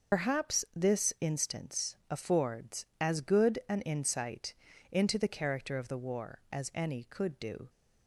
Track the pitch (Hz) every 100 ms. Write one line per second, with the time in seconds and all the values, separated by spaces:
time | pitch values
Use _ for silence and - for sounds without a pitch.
0 | _ 190 196 294 302 - - 170 190 208
1 | - - 160 151 - - - - - -
2 | _ 147 - 175 127 113 123 - - _
3 | 160 160 139 202 226 233 - 202 160 151
4 | 139 135 120 - - - - - - 180
5 | 196 220 202 - 147 135 - 135 123 131
6 | 127 123 110 - _ 139 135 - 160 127
7 | 120 - 196 139 110 92 - _ _ _